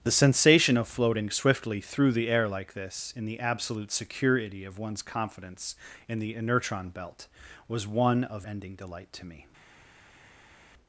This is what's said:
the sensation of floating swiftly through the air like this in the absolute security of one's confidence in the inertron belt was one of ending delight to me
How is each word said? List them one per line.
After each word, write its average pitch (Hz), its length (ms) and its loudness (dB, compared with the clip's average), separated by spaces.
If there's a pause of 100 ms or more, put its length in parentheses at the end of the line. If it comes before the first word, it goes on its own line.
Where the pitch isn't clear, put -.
the 117 80 2
sensation 147 640 6
of 113 100 0
floating 110 420 0
swiftly 113 500 0
through 135 340 2
the 113 140 0
air 117 200 2
like 98 260 -6
this - 420 -10
in 110 120 -6
the 113 120 -8
absolute 117 520 -4
security 110 760 0
of 95 140 -14
one's 107 240 -8
confidence 95 720 -8 (340)
in 113 80 -2
the 110 160 -4
inertron 113 580 0
belt 87 360 -12 (400)
was 113 180 -4
one 120 380 2
of 104 240 -10
ending 95 320 -10
delight 92 380 -14
to - 120 -16
me 80 220 -16 (1400)